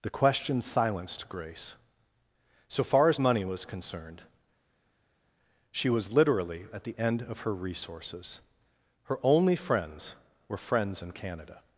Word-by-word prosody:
The - - -4
question 135 -1 +2
silenced 100 -7 -1
Grace. 80 -6 -9 0.9
So - - 0
far 145 +4 +6
as 150 -4 +2
money 125 -6 +4
was 95 0 -4
concerned, 85 -3 -10 1.5
she - - 0
was 115 -4 +1
literally 95 - +3
at 105 - -11
the 115 -1 -9
end 115 +1 0
of 115 -2 -10
her 110 -3 -2
resources. 90 -1 -6 0.6
Her - - -3
only 170 +7 +6
friends 80 - -3 0.3
were - - -5
friends 100 -7 -1
in 90 +1 -11
Canada. 85 -6 -12
100 Hz, 135 wpm, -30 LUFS, 85-125 Hz, 1.5 s, far